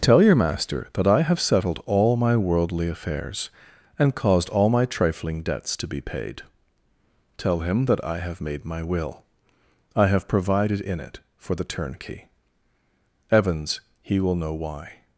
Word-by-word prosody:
"Tell - - +8
your - - +9
master - - -1
that 95 - -1
I 100 +1 +6
have 170 +1 +2
settled 90 -3 +1
all 105 +4 +4
my 120 0 +3
worldly 85 -4 0
affairs, 85 - -6 0.5
and 140 -2 +4
caused 95 -9 +2
all 100 0 +4
my 120 +2 +3
trifling 80 -8 -2
debts - - -3
to - - -5
be 70 - -7
paid. - - -8 1.0
"Tell 90 -2 0
him 90 +10 0
that 125 - +2
I 85 +1 -4
have 85 -2 -7
made 75 -1 -6
my 80 0 -7
will! 85 -1 -5 0.7
(I 105 - +6
have 95 -1 +1
provided 100 +1 +1
in 95 -4 -5
it - - -14 0.2
for - - -5
the - - -4
turnkey - - -9 1.0
Evans 90 -9 +2 0.2
he 100 -1 -1
will 90 -1 +1
know 80 -2 -4
why.) 80 -2 -9
90 Hz, 160 wpm, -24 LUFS, 80-105 Hz, 1.0 s, your